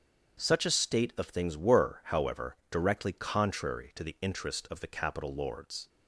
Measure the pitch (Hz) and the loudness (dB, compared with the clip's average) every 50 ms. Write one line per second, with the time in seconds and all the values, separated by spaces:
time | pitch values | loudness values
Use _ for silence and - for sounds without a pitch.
0 | _ _ _ _ _ _ _ - - - 160 - - 180 - - - - - 113 | _ _ _ _ _ _ _ -6 2 2 2 2 4 0 2 0 0 2 2 2
1 | 120 117 - - 92 - - 90 87 87 78 76 85 110 127 104 69 60 - - | 2 0 -2 -6 -6 -4 -2 -2 -2 -2 -2 0 4 6 8 8 6 4 -2 -10
2 | _ - 85 78 69 65 - - 60 64 - _ _ _ - 85 87 98 101 - | _ -2 0 0 0 0 -4 -6 -8 -10 -10 _ _ _ -2 2 2 2 2 2
3 | - 101 90 _ - - - 107 104 101 - - - 69 62 60 60 - _ - | -2 -6 -6 _ -8 0 2 2 2 2 0 -2 -4 -4 -4 -4 -8 -14 _ -8
4 | 82 78 - _ - 98 92 - - 78 - - - - 82 82 - - - - | -8 -8 -6 _ -4 -4 -4 -2 -6 -6 -6 -6 -8 -10 -10 -10 -10 -10 -6 -4
5 | - 78 - 78 73 71 69 69 71 65 57 - - _ - - - _ _ _ | -4 -2 -2 -4 -6 -6 -4 -4 -4 -4 -6 -8 -12 _ -12 -12 -12 _ _ _
6 | _ | _